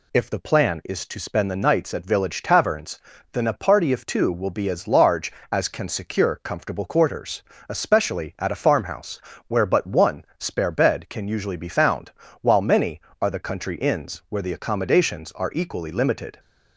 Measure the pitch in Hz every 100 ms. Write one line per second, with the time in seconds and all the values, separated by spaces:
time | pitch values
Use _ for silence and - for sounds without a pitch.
0 | _ 123 - 104 - 151 123 82 - 95
1 | - 104 - 107 98 95 127 107 - 90
2 | 87 104 92 - - 175 107 76 80 -
3 | - - _ 123 117 107 - 208 165 123
4 | - 226 123 87 95 92 98 87 - 139
5 | 123 85 - - - 101 95 - 98 -
6 | 92 - 127 76 - 87 - 92 95 165
7 | 156 82 - - _ - - 117 - 220
8 | - 92 78 - 95 95 160 143 87 71
9 | - - - - _ 117 101 104 95 123
10 | 175 76 _ _ - - 92 82 151 76
11 | - 113 101 107 101 87 85 - 147 76
12 | - _ - - 120 104 104 202 104 78
13 | _ _ 101 92 - 98 - 87 139 92
14 | 76 - _ 104 92 85 - 101 92 170
15 | - 80 80 - 95 165 175 92 80 87
16 | 135 113 - - _ _ _